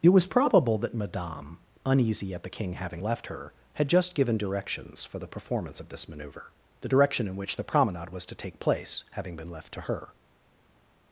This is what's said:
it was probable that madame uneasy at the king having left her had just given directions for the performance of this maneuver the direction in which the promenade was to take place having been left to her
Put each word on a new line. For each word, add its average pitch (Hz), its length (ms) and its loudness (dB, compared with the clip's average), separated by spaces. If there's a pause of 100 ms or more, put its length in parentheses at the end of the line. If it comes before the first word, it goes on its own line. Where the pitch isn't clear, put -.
it 165 80 10
was 185 160 8
probable 151 540 4
that 110 160 -4
madame 87 640 -6 (260)
uneasy 113 480 2
at 82 80 -6
the - 80 -10
king 92 260 -4
having 90 300 -6
left 110 260 -2
her 73 280 -10 (200)
had 143 140 0
just 175 260 2
given 120 220 2
directions - 680 -4
for - 140 -10
the 85 80 -8
performance 101 540 -4
of 82 80 -10
this - 220 -8
maneuver 73 420 -12 (300)
the 120 80 -6
direction 131 400 4
in 95 80 -6
which 98 180 -2
the - 80 -6
promenade 95 460 0
was 90 160 -6
to - 100 -12
take - 240 -12
place - 520 -2
having 87 260 -8
been 82 120 -10
left 80 240 -12
to 90 80 -8
her - 340 -6 (960)